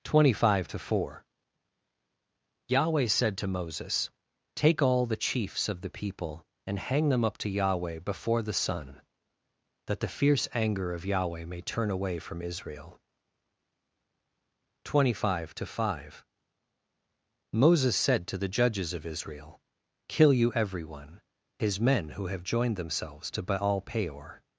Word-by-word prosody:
Twenty 150 Hz, -7 st, +5 dB
five 100 Hz, -5 st, +4 dB
to -, -, -6 dB
four -, -, -3 dB, 1.4 s
Yahweh 140 Hz, +1 st, +3 dB
said 110 Hz, -1 st, +3 dB
to 95 Hz, -, -3 dB
Moses, 90 Hz, -4 st, -2 dB, 0.5 s
Take 155 Hz, +1 st, +4 dB
all 125 Hz, -2 st, +4 dB
the 115 Hz, -2 st, -1 dB
chiefs 110 Hz, -2 st, -1 dB
of 95 Hz, -4 st, -4 dB
the 95 Hz, -, -6 dB
people, 85 Hz, -6 st, -7 dB, 0.2 s
and 100 Hz, 0 st, -3 dB
hang 145 Hz, +8 st, +1 dB
them 125 Hz, -3 st, +3 dB
up 110 Hz, -, -1 dB
to 105 Hz, -, -3 dB
Yahweh 90 Hz, -4 st, -1 dB
before 115 Hz, +6 st, -1 dB
the 105 Hz, -1 st, -4 dB
sun, 75 Hz, -6 st, -2 dB, 0.8 s
that -, -, -3 dB
the -, -, -1 dB
fierce 140 Hz, -1 st, +3 dB
anger 105 Hz, -6 st, 0 dB
of 85 Hz, +1 st, -7 dB
Yahweh 90 Hz, -4 st, -1 dB
may 85 Hz, +1 st, -8 dB
turn 110 Hz, +4 st, -2 dB
away 95 Hz, -2 st, -2 dB
from 85 Hz, +1 st, -9 dB
Israel. 85 Hz, -2 st, -8 dB, 1.9 s
Twenty 130 Hz, -8 st, +2 dB
five 85 Hz, -5 st, -2 dB
to -, -, -6 dB
five -, -, -4 dB, 1.3 s
Moses 130 Hz, -, +5 dB
said 85 Hz, +1 st, +3 dB
to 95 Hz, -, -4 dB
the 100 Hz, +1 st, -2 dB
judges 100 Hz, -4 st, +1 dB
of 85 Hz, -1 st, -7 dB
Israel, 75 Hz, -1 st, -8 dB, 0.5 s
Kill 155 Hz, -2 st, +7 dB
you 120 Hz, -2 st, +3 dB
everyone 85 Hz, -6 st, -4 dB, 0.4 s
his 100 Hz, -3 st, +1 dB
men 115 Hz, -, +2 dB
who 100 Hz, +2 st, -6 dB
have 95 Hz, -1 st, -5 dB
joined 115 Hz, +3 st, 0 dB
themselves 85 Hz, -2 st, -4 dB
to -, -, -4 dB
Baal 100 Hz, +1 st, 0 dB
Peor. 80 Hz, -9 st, -6 dB
100 Hz, 140 wpm, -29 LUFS, 85-115 Hz, 1.9 s, Kill